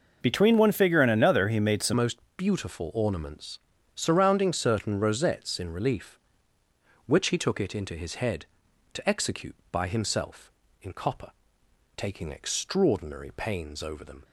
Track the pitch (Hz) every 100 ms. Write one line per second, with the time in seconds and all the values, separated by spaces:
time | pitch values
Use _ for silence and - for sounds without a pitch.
0 | _ _ 123 - 208 226 214 - 190 165
1 | 127 110 160 123 98 110 107 107 - 123
2 | 120 - _ - 185 190 90 - 82 113
3 | 107 92 73 76 - - _ _ _ -
4 | - 165 190 196 190 - 123 104 - 101
5 | 107 107 160 - - - 87 82 123 101
6 | - _ _ _ _ _ _ _ _ _
7 | - 123 - 180 - - 98 107 98 82
8 | 85 - 123 82 - _ _ _ _ -
9 | - 208 - - - - _ 87 90 113
10 | 101 110 - - - _ _ _ 95 -
11 | 147 - - _ _ _ _ _ _ -
12 | 101 - 80 69 - - - 190 185 101
13 | 76 69 69 - 117 95 76 73 80 78
14 | 73 71 -